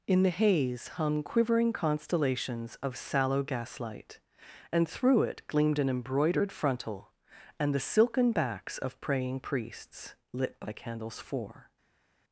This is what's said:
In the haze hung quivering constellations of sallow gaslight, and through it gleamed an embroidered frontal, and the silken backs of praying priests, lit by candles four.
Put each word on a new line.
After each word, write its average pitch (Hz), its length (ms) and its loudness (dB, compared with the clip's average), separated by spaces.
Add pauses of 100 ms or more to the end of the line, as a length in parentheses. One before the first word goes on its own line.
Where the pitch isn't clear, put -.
In 185 160 6
the 190 80 4
haze 160 680 2
hung 151 220 2
quivering 226 520 2
constellations 131 1080 0
of 127 160 -4
sallow 135 460 0
gaslight, 117 760 -8 (520)
and 170 180 2
through 254 320 4
it - 240 -2
gleamed 151 320 2
an 139 120 2
embroidered 143 640 0
frontal, 120 600 -4 (480)
and 147 140 2
the 139 60 2
silken 240 520 4
backs 123 480 -4
of - 200 -6
praying 131 420 -2
priests, - 760 -8 (180)
lit 127 260 -2
by - 140 -8
candles 113 460 -8
four. - 520 -8 (600)